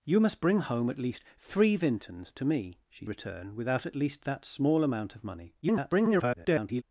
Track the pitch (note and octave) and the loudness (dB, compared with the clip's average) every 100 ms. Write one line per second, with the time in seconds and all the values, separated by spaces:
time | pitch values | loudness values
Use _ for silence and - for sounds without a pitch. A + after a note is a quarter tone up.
0 | - G3 A3 - E3 G3+ C#3+ A#2+ A#2+ C3+ | 2 4 4 2 2 2 2 0 0 -2
1 | B2 - - _ - F#3+ G#3+ G#3 D#3+ G#2+ | -4 -6 -14 _ -6 4 4 4 2 0
2 | - F2 F2+ - C3+ D3+ F#2 F2 _ - | -4 -12 -12 -4 0 0 -4 -14 _ -14
3 | G#2+ G2+ G#2 F2 F#2+ G#2+ A#2+ C3 - C#3 | -10 -8 -10 -10 -10 -6 -2 -2 -2 -2
4 | C#3+ - - C#3 - - C#3 D#3+ D3+ A2+ | -2 -2 -8 -8 -10 0 2 4 2 0
5 | G#2 - G#2+ E2+ E2+ _ D#3+ A3 C3+ F#3 | -6 -10 -12 -12 -16 _ 0 0 2 2
6 | A3+ G3 B2 B2 - D#3 G#2 B2 - | 4 4 2 -2 0 0 0 -4 -4